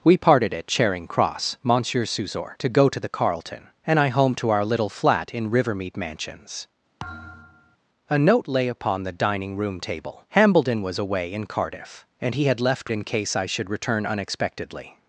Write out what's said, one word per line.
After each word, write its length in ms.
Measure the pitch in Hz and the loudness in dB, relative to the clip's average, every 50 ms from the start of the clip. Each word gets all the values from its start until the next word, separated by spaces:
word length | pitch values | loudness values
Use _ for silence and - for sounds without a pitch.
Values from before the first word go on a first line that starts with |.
| _ | _
We 140 | 156 185 | 6 6
parted 340 | 175 - 175 151 127 117 95 | 8 8 6 6 6 4 0
at 140 | 85 82 - | -4 -6 -6
Charing 400 | - - - 123 104 92 90 85 | -4 0 2 2 2 2 -2 -6
Cross, 520 | - - - 104 - 76 - - - - _ | -4 0 0 0 0 0 -6 -8 -8 -8 _
Monsieur 440 | - 123 120 127 120 - - 127 113 | 0 2 2 2 2 -2 -2 -2 -2
Suzor 520 | - - - 104 90 - 92 85 - - | -2 -4 -6 -6 -6 -6 -8 -8 -8 -10
to 120 | _ - 131 | _ -4 2
go 200 | 107 139 139 131 | 4 4 4 4
to 100 | - 120 | 2 -2
the 100 | - 104 | -8 -8
Carlton, 580 | - - 123 101 87 82 - - - - - - _ _ _ | -2 0 0 0 0 -2 -8 -12 -14 -14 -16 -20 _ _ _
and 140 | 165 160 156 | 2 2 4
I 80 | 143 | 2
home 260 | 135 113 139 135 131 120 | 2 4 4 4 4 2
to 140 | - - 113 | 0 0 0
our 160 | 107 104 104 | 2 2 2
little 240 | 107 117 107 110 101 | 0 0 0 0 -2
flat 420 | - - - 151 117 85 82 - | -2 0 2 2 2 2 -2 -6
in 200 | - 120 113 107 | -8 -6 -4 2
Rivermead 440 | 110 127 120 120 104 95 95 92 _ | 2 2 2 2 -2 -4 -6 -8 _
Mansions. 720 | 101 90 80 78 - - - 80 78 71 - - - - _ _ _ _ _ _ _ - - 87 - - - - - - - _ _ _ _ _ _ _ _ _ _ _ _ | -6 -6 -6 -6 -10 -10 -12 -12 -16 -18 -16 -14 -14 -14 _ _ _ _ _ _ _ -12 -12 -12 -14 -16 -18 -20 -20 -20 -20 _ _ _ _ _ _ _ _ _ _ _ _
A 100 | 151 147 | 2 4
note 300 | 143 175 226 247 - - | 4 4 4 4 0 -2
lay 180 | 131 131 127 | -2 -2 0
upon 380 | 123 117 _ - 113 95 95 95 | -2 -4 _ -2 -2 -2 0 -4
the 80 | 95 | -6
dining 420 | 87 87 113 104 101 98 98 98 98 | -4 -2 -2 0 0 -2 -4 -6 -4
room 240 | 98 104 101 95 87 | -4 -4 -4 -4 -6
table. 460 | - - 92 80 76 - - - _ _ | -6 -8 -8 -8 -8 -12 -14 -14 _ _
Hambledon 520 | - 196 220 208 185 170 123 131 117 110 | 4 6 6 6 6 4 4 2 -2 -2
was 160 | 98 92 90 110 | -2 -4 -4 -4
away 340 | 104 95 98 92 87 87 | -4 -2 -2 -4 -4 -4
in 140 | 98 107 107 | -6 -8 -8
Cardiff, 580 | - - 110 90 80 92 90 - - - - _ _ _ _ | -6 -4 -4 -4 -4 -6 -14 -16 -18 -20 -20 _ _ _ _
and 140 | 117 123 117 | -4 -4 -2
he 100 | 135 147 | 0 0
had 140 | 139 123 110 | 0 2 2
left 320 | 120 127 135 - - - | 0 -2 -2 -2 -4 -6
in 120 | 113 107 101 | -6 -6 -4
case 320 | - - 107 101 - - | -4 -4 -2 -2 -2 -2
I 100 | 104 95 | -4 -2
should 240 | 95 - - 107 95 | -2 -4 -6 -4 -6
return 360 | 104 101 - - 117 107 104 | -6 -4 -2 -2 -2 0 0
unexpectedly. 880 | - 110 101 95 - - _ 104 92 _ - 92 - - 73 - - - _ _ | -2 -4 -4 -4 -8 -4 _ -4 -6 _ -8 -12 -10 -12 -16 -16 -16 -20 _ _